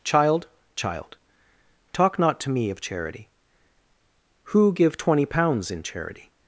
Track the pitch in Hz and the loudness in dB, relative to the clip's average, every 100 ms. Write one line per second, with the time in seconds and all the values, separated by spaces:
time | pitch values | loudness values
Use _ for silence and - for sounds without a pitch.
0 | - 151 151 165 - _ _ - 101 82 | 2 2 4 0 -4 _ _ -8 -6 -8
1 | - - _ _ _ _ _ _ _ - | -12 -20 _ _ _ _ _ _ _ -2
2 | 190 185 165 - 139 131 110 95 - 92 | 0 2 0 0 -4 -2 -2 -6 -8 -8
3 | 80 78 - _ _ _ _ _ _ _ | -8 -10 -20 _ _ _ _ _ _ _
4 | _ _ _ _ - 214 208 180 165 - | _ _ _ _ 0 4 4 4 2 2
5 | - 151 143 160 170 123 90 87 - 90 | 0 2 2 0 0 0 -4 -8 -10 -10
6 | 80 - - _ | -12 -14 -20 _